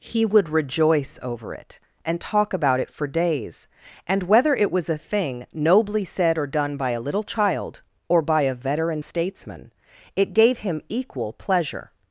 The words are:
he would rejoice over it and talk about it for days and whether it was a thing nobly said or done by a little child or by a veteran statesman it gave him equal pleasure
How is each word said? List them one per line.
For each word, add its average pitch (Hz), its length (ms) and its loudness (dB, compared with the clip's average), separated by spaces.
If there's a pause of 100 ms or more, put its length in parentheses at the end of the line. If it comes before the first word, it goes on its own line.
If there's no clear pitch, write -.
he 226 220 0
would 196 240 4
rejoice 156 720 2
over 113 320 -6
it - 260 -12 (280)
and 170 160 -2
talk 208 320 0
about 139 260 2
it - 100 -4
for - 160 -4
days 143 600 -2 (400)
and 190 160 0
whether 240 320 4
it 202 160 2
was 175 160 0
a 156 100 0
thing 135 540 -4
nobly 202 540 2
said 165 320 0
or 147 100 -2
done 143 300 -2
by 131 140 -2
a 120 100 -2
little 175 220 -4
child 139 580 -2 (260)
or 170 140 4
by 156 220 0
a 131 120 0
veteran 151 460 -2
statesman 147 760 -6 (420)
it 196 200 0
gave 226 240 4
him 165 280 -4
equal 131 460 -6
pleasure 165 600 -4 (180)